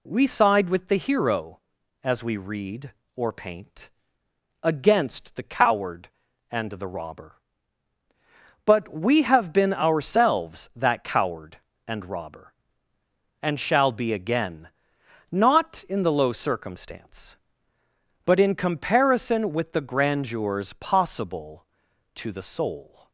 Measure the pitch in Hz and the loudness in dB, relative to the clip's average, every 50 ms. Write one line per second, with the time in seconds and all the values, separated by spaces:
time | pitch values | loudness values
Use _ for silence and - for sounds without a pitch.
0 | _ - 160 226 269 262 - - 214 202 202 202 196 170 185 180 - - 196 196 | _ -4 0 2 2 2 4 4 4 6 6 4 2 2 -2 -4 0 -2 -2 -2
1 | - - 277 262 156 120 104 90 78 82 80 _ _ _ _ _ _ _ _ _ | 0 -2 0 2 2 2 0 0 -2 -8 -18 _ _ _ _ _ _ _ _ _
2 | - 135 127 113 117 117 110 101 95 98 107 104 101 95 101 127 143 127 _ _ | -2 -2 -2 -2 -2 -4 -4 -4 -6 -6 -8 -6 -6 -8 -8 -10 -12 -16 _ _
3 | _ _ _ - 120 113 107 - - 95 87 85 104 _ _ - - - _ _ | _ _ _ -4 -4 -4 -4 -8 -12 -12 -12 -12 -16 _ _ -20 -20 -20 _ _
4 | _ _ _ _ _ _ _ _ _ _ _ _ - 165 156 139 123 208 214 196 | _ _ _ _ _ _ _ _ _ _ _ _ -2 -2 -2 4 4 4 4 4
5 | 143 120 - - - - _ - 117 _ - - - 233 110 101 98 90 85 87 | 2 -2 -6 -12 -14 -12 _ -12 -12 _ 2 4 4 4 4 0 -2 -6 -8 -10
6 | 90 _ _ _ _ _ _ _ _ _ - 117 110 104 104 90 101 92 90 90 | -16 _ _ _ _ _ _ _ _ _ -6 -4 -4 -4 -6 -8 -8 -8 -8 -8
7 | 82 82 76 78 80 78 _ _ _ _ _ _ _ _ _ _ _ _ _ _ | -8 -10 -12 -14 -16 -20 _ _ _ _ _ _ _ _ _ _ _ _ _ _
8 | _ _ _ _ _ _ _ _ _ - _ _ _ - 214 214 - - - 156 | _ _ _ _ _ _ _ _ _ -20 _ _ _ 4 4 4 4 -6 -10 -2
9 | 165 226 294 320 269 214 262 254 208 165 151 196 196 190 190 135 151 160 160 156 | 2 4 4 4 4 4 4 2 2 2 2 2 2 2 0 2 2 2 2 0
10 | 139 - - 233 240 214 127 95 85 80 85 - - - _ 117 127 123 120 - | -2 0 2 4 4 4 2 0 -2 -6 -12 -16 -18 -18 _ 0 2 2 2 0
11 | _ - - 113 101 92 85 80 78 78 - - _ _ _ _ _ - 113 107 | _ 0 0 2 2 2 -2 -8 -14 -18 -20 -20 _ _ _ _ _ -8 -8 -8
12 | 92 87 98 87 80 78 73 - - - _ _ _ _ _ _ _ _ _ _ | -6 -8 -8 -8 -10 -12 -16 -20 -20 -20 _ _ _ _ _ _ _ _ _ _
13 | _ _ _ _ _ _ _ _ - 156 147 135 - - 165 143 135 135 117 107 | _ _ _ _ _ _ _ _ -4 -4 -4 -4 -2 2 2 4 4 2 2 -2
14 | 120 113 110 95 92 113 120 123 107 92 82 78 80 - _ _ _ _ _ _ | -2 -2 -2 -4 -2 -2 -2 -2 -2 -4 -6 -12 -18 -20 _ _ _ _ _ _
15 | _ _ - _ _ _ 175 185 214 254 285 320 311 _ - - - - 190 202 | _ _ -20 _ _ _ 0 2 4 4 4 4 2 _ -12 -20 -10 -6 -4 0
16 | 185 165 151 143 135 123 117 - - 151 123 107 - 98 92 - - - 85 87 | 0 2 2 4 2 2 0 -2 -4 -4 -4 -4 -6 -12 -12 -12 -14 -16 -16 -18
17 | - _ - - - - - _ _ _ _ _ _ _ _ _ _ _ _ _ | -18 _ -18 -18 -18 -18 -20 _ _ _ _ _ _ _ _ _ _ _ _ _
18 | _ _ _ _ _ - 180 180 196 196 196 - - 180 170 147 - - 202 247 | _ _ _ _ _ 2 4 4 4 2 2 0 -2 -2 -2 -4 -2 2 4 4
19 | 269 269 254 226 - - 233 226 220 185 151 160 160 _ - 165 139 123 123 135 | 4 4 2 0 0 -2 -2 0 0 -2 -2 -4 -6 _ -4 -6 -4 -2 0 2
20 | 143 147 143 143 139 113 117 113 107 104 98 98 101 - - _ - - 196 190 | 2 2 0 -2 -4 -4 -4 -4 -2 -2 -2 -4 -6 -8 -12 _ -4 2 2 2
21 | 180 - - - 110 85 90 82 76 - 156 151 _ _ _ _ _ _ _ _ | 2 0 -4 -8 -8 -6 -8 -10 -10 -12 -18 -20 _ _ _ _ _ _ _ _
22 | _ _ _ - - 117 92 95 - - - - 160 110 80 71 71 - _ _ | _ _ _ -10 -10 -8 -8 -8 -12 -10 -6 -4 -4 -4 -4 -8 -14 -20 _ _
23 | _ _ | _ _